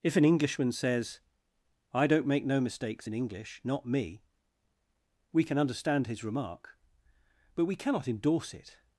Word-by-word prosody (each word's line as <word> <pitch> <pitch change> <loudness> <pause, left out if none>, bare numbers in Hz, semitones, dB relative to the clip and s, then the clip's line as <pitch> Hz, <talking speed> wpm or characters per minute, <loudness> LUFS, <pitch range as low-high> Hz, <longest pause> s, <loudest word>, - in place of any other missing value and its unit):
If 165 - +2
an - - +8
Englishman 150 -5 +4
says, 120 -2 -1 0.7
"I 135 +4 +4
don't 155 0 +4
make 140 0 +2
no 135 0 +2
mistakes 120 -2 -4
in 110 - -7
English, 110 -3 -6
not 130 +1 -3
me," 120 -7 -3 1.1
we 160 - +5
can 145 -2 -2
understand 145 -1 +1
his 115 -1 -7
remark; 115 +3 -7 0.8
but 170 - +2
we 190 +1 -2
cannot 270 - -2
endorse 150 +8 0
it. - - -19
135 Hz, 155 wpm, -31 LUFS, 120-150 Hz, 1.1 s, an